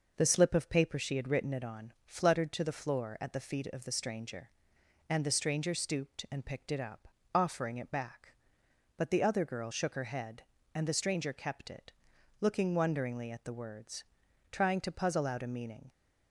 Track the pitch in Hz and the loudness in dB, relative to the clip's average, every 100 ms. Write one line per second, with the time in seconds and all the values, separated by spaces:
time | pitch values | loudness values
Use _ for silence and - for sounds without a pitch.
0 | _ - 156 - 175 170 - 170 160 143 | _ 0 2 8 8 6 4 2 4 0
1 | - 135 127 143 139 131 120 110 113 - | -2 -4 2 2 2 -4 -4 -8 -12 -18
2 | _ - 175 165 160 - 156 - 151 135 | _ 4 4 6 2 0 -2 -2 0 0
3 | 113 110 131 135 - 139 135 127 123 - | -2 -6 -6 -6 -4 -4 -4 -8 -6 -4
4 | 123 113 113 90 - _ _ _ _ _ | -4 -6 -8 -10 -14 _ _ _ _ _
5 | - 160 143 - 156 147 170 170 - 147 | -2 0 2 2 2 0 0 -2 -2 -2
6 | 135 - - 143 - 139 - 143 117 101 | -2 -10 -8 -6 -6 -8 -4 -4 -4 -10
7 | - _ _ 180 180 - 120 120 - 143 | -20 _ _ 2 2 0 -4 -4 -4 -4
8 | 123 - - _ _ _ _ _ _ - | -4 -12 -20 _ _ _ _ _ _ -4
9 | 151 185 208 208 160 120 117 - 156 135 | 2 4 4 2 0 -2 -6 -2 -2 -2
10 | 120 131 113 117 - _ _ 160 160 151 | -4 -4 -6 -12 -20 _ _ -2 0 0
11 | 196 185 151 - 147 - - - - _ | 0 0 -2 -4 -6 -6 -12 -14 -16 _
12 | _ _ _ _ 208 208 185 175 165 147 | _ _ _ _ 0 2 2 4 4 2
13 | 123 120 117 117 - 120 117 107 113 - | 0 -4 -6 -8 -8 -8 -8 -10 -12 -14
14 | - _ _ _ _ - 190 190 180 - | -14 _ _ _ _ 0 2 2 -2 0
15 | 185 160 139 123 123 123 117 107 135 _ | 0 2 0 -2 -4 -6 -6 -10 -18 _
16 | _ _ _ | _ _ _